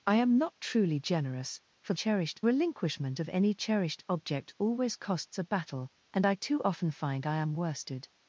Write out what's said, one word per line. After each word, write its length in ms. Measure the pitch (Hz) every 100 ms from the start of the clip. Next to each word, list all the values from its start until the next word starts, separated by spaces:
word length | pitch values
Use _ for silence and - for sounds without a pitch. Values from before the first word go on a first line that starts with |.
| -
I 80 |
am 240 | 214 247 240
not 160 | 320 _
truly 400 | - 233 185 147
generous, 640 | - 170 135 127 127 - _ _
for 120 | -
cherished 500 | 175 220 208 156 -
relinquishment 760 | 226 262 339 - 160 - 139 131
of 100 | 160
any 260 | 180 202
cherished 500 | 202 - 214 170 - -
object 480 | 175 - 139 - -
always 360 | 208 240 247
costs 440 | - - 170 - -
a 40 |
battle, 460 | 175 196 160 131 127 _ _
and 140 | 196
I 100 | 196
too 260 | 196 - 294
often 280 | 202 170 170
find 340 | - 147 135
I 120 | 147 156
am 180 | 151
worsted. 540 | 151 170 143 - 131 - _